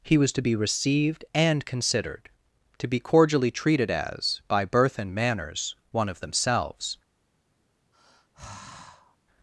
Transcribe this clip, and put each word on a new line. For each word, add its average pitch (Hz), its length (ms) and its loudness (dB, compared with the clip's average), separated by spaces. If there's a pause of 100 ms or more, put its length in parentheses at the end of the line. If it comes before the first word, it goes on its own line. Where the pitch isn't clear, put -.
He 160 140 4
was 139 140 4
to 135 100 -2
be 117 160 0
received 143 760 0
and 156 320 2
considered; - 640 -4 (480)
to 127 100 -4
be 123 120 0
cordially 151 500 6
treated 131 400 0
as, - 580 -4
by 101 160 2
birth 123 340 2
and 95 160 -8
manners, 101 640 -4 (160)
one 110 160 -2
of 90 120 -10
themselves. - 760 -4 (2500)